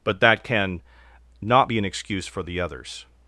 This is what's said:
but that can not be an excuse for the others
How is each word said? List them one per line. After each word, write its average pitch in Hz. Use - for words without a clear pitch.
but 104
that 113
can 98
not 127
be 113
an 101
excuse 95
for 98
the 87
others 80